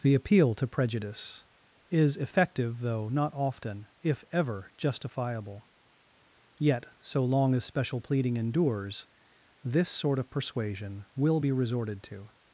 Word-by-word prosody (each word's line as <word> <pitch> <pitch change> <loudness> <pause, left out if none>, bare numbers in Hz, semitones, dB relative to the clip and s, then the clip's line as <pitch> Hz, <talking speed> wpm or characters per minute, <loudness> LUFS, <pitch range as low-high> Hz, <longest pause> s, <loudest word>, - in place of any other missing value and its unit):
The 140 0 +7
appeal 145 - +6
to 135 - 0
prejudice 115 -4 -3 0.5
is 150 -4 +5
effective 130 -6 +1
though 115 -2 -3
not 145 +2 +1
often, 115 -7 -4
if 155 -6 0
ever, 115 - -1
justifiable; 115 -7 -4 0.9
yet 145 -5 +2 0.2
so 140 - -1
long 130 +1 +4
as 125 - +1
special 130 -2 -2
pleading 125 -1 0
endures 115 -5 0 0.5
this 165 +8 +2
sort 140 -5 +1
of 130 - -3
persuasion 105 -7 -5
will 155 +4 +4
be 140 -3 +2
resorted 120 -5 -1
to. 100 0 -14
125 Hz, 130 wpm, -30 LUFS, 110-140 Hz, 0.9 s, The